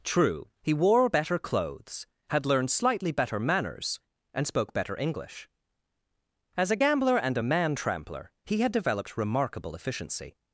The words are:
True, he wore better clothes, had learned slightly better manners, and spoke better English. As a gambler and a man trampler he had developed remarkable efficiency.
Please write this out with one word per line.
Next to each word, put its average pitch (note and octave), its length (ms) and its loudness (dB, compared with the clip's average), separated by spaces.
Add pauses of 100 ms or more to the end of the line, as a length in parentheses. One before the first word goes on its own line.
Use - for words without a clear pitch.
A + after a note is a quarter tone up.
True, G#2 440 2 (160)
he D#3 100 0
wore G#3+ 360 4
better E3+ 320 0
clothes, - 680 -4 (220)
had D3 160 0
learned C3+ 260 2
slightly G#3+ 400 0
better A#2+ 280 -2
manners, C3+ 600 -2 (340)
and C#3+ 140 -2
spoke - 260 -2
better G2+ 260 -2
English. - 500 -6 (1080)
As F#3 140 0
a G#3+ 80 0
gambler C4 420 4
and B2+ 200 0
a A2+ 40 2
man D3+ 340 2
trampler D#2 580 -6 (140)
he G#3+ 140 0
had A#3 120 2
developed A#2 440 -2
remarkable A2 580 -2
efficiency. C#2 600 -8 (180)